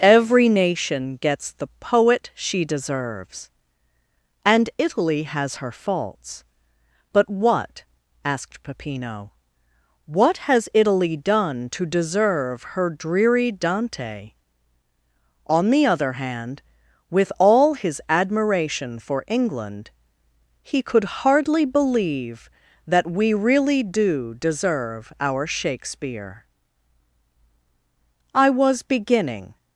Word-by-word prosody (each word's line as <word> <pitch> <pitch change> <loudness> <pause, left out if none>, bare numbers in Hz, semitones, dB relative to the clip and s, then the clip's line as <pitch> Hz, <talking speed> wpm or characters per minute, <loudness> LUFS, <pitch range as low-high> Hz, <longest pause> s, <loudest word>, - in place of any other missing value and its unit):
Every 230 +4 +7
nation 165 -9 0
gets 145 +1 -2
the 145 - -9
poet 240 +1 +3
she 180 -4 -2
deserves 130 -9 -7 0.9
and 225 +3 +5
Italy 160 - 0
has 145 -3 -5
her 125 -3 -8
faults; 60 - -7 0.7
but 205 0 +4
what, 215 +3 0 0.4
asked 140 -3 -5
Peppino, 125 -7 -10 0.7
what 235 - +2
has 240 -5 +4
Italy 190 -6 +3
done 150 - -1
to 180 - -5
deserve 170 - -1
her 180 -2 -1
dreary 220 +10 +1
Dante? 170 - -5 1.1
On 165 +7 +2
the 285 +3 +5
other 145 - +1
hand, 125 0 -8 0.5
with 195 +2 +2
all 250 +11 +6
his 180 - -5
admiration 175 - 0
for 135 +4 -5
England, 115 - -4 0.7
he 280 - -2
could 230 -5 0
hardly 305 +3 +3
believe 205 - -1 0.4
that 180 -2 +3
we 215 +5 +1
really 270 +5 +2
do 180 - -1
deserve 130 - -3
our 140 0 -2
Shakespeare. 115 - -6 1.9
I 270 +1 +6
was 265 -1 +2
beginning 200 - -1
175 Hz, 100 wpm, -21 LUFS, -, 1.9 s, Every